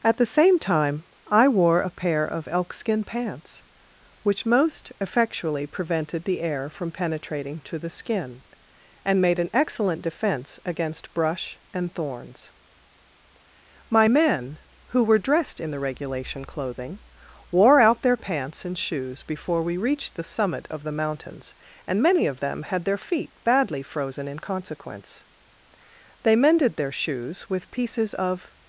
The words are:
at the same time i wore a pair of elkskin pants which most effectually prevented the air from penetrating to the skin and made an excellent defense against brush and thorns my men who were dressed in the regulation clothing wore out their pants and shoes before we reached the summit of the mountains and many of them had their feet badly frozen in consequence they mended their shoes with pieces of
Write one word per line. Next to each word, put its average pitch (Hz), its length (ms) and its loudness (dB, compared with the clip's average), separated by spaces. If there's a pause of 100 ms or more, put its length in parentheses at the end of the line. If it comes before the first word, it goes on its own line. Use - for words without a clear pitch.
at 226 140 2
the 247 80 4
same 349 320 6
time 156 460 0 (240)
i 220 200 6
wore 175 340 4
a 175 100 -4
pair 156 340 0
of 160 200 -6
elkskin 208 600 -2
pants 214 580 -8 (600)
which 202 240 0
most 269 520 2
effectually 165 680 -2
prevented 165 580 -4
the 165 160 -2
air 147 280 -2
from 165 220 -6
penetrating 156 720 -4
to - 160 -8
the 160 120 -6
skin 139 520 -6 (640)
and 196 160 2
made 175 160 4
an 175 160 -2
excellent 202 480 0
defense 165 640 -4
against 160 480 -4
brush 165 460 -2 (120)
and 180 220 -4
thorns 127 580 -8 (1400)
my 220 180 6
men 208 540 2 (280)
who 247 160 2
were 220 140 6
dressed 277 420 0
in 156 120 -4
the 143 80 -4
regulation 135 680 -4
clothing 131 540 -6 (520)
wore 240 300 8
out 226 200 6
their 247 160 2
pants 147 460 -6
and 180 140 -6
shoes 131 460 -4
before 165 380 -2
we 170 140 -2
reached 247 400 -2
the 165 80 -6
summit 175 460 -2
of 147 140 -8
the 151 100 -4
mountains 151 640 -6 (300)
and 196 160 0
many 330 240 4
of 135 140 -2
them 143 240 -2
had 180 220 -4
their 196 120 0
feet - 340 -4 (120)
badly 226 380 2
frozen 139 480 -6
in 147 100 -8
consequence - 840 -10 (1000)
they 220 120 6
mended 285 420 4
their 139 140 -2
shoes 135 580 -6
with 185 200 -4
pieces 226 440 -2
of 185 400 -4 (140)